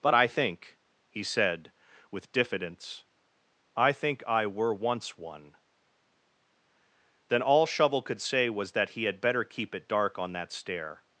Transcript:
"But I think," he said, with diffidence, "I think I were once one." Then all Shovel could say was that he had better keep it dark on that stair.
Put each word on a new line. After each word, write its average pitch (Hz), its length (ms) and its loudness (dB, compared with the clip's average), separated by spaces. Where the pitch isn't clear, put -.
"But 143 140 4
I 123 120 6
think," 117 520 -4
he 107 120 -10
said, 92 500 -2
with - 220 -10
diffidence, 92 720 -4
"I 127 160 4
think 143 340 -4
I 113 220 2
were 110 260 0
once 117 420 -4
one." 76 400 -16
Then 120 160 2
all 151 240 6
Shovel 139 340 2
could 120 180 -6
say 123 300 0
was 101 220 -4
that 104 180 0
he 113 140 -8
had 98 180 -2
better 120 220 0
keep - 320 -8
it - 120 -10
dark 104 300 0
on 90 160 -6
that 87 180 -8
stair. 82 520 -10